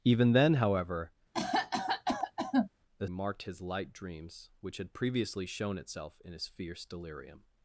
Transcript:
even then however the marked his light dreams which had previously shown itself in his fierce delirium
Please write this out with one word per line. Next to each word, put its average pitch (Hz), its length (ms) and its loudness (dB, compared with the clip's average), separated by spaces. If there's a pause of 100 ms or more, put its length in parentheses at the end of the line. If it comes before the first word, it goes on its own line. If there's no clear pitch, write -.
even 120 300 8
then 151 220 8
however 92 560 0 (1900)
the 98 80 -2
marked 95 360 -4
his 90 180 -8
light 90 320 -6
dreams 82 560 -12 (100)
which 95 180 -8
had 92 160 -8
previously 120 520 -2
shown 101 320 -4
itself 76 460 -10
in 87 100 -14
his - 140 -10
fierce 87 380 -10
delirium 78 600 -12 (180)